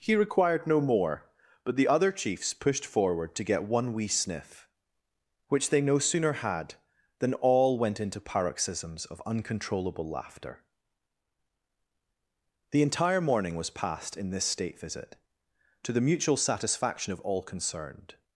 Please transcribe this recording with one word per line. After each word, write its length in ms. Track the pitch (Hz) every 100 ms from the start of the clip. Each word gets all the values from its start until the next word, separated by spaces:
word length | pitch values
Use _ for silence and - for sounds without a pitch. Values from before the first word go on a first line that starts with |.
He 140 | -
required 500 | 214 208 - 175 165
no 160 | 160 156
more, 480 | 143 113 85 73 - _ _ _
but 120 | -
the 120 | 123 127
other 240 | 151 190
chiefs 440 | 190 113 87 -
pushed 320 | - 143 131 -
forward 480 | 113 95 85 82
to 80 | -
get 260 | 104 98 104
one 240 | 117 123
wee 140 | 110 107
sniff, 600 | - - 80 - - - _ _ _ _ _ _ _ _
which 220 | 139 -
they 100 | 147
no 200 | 143 143
sooner 420 | - 170 156 139
had, 320 | 110 85 78 - _ _ _ _
than 160 | 127
all 420 | - 127 127 131 123
went 220 | 113 104
into 200 | 104 101
paroxysms 880 | - 101 87 - - 87 82 80
of 160 | - 82 -
uncontrollable 840 | 113 - 110 - 98 92 85 80
laughter. 540 | 71 - - 65 - _ _ _ _ _ _ _ _ _ _ _ _ _ _ _ _ _ _ _ _ _
The 100 | 147
entire 400 | 143 - 175 190
morning 340 | 160 117 92
was 140 | 82 82
passed 480 | - 95 80 - -
in 140 | 95
this 140 | 92
state 340 | - - 90 -
visit, 380 | 80 - - - _ _ _ _ _ _
to 100 | -
the 80 | 117
mutual 360 | 131 170 - 135
satisfaction 760 | - 110 110 - 123 - -
of 80 | 90
all 220 | 98 95
concerned. 720 | - 92 - 85 76 - - - _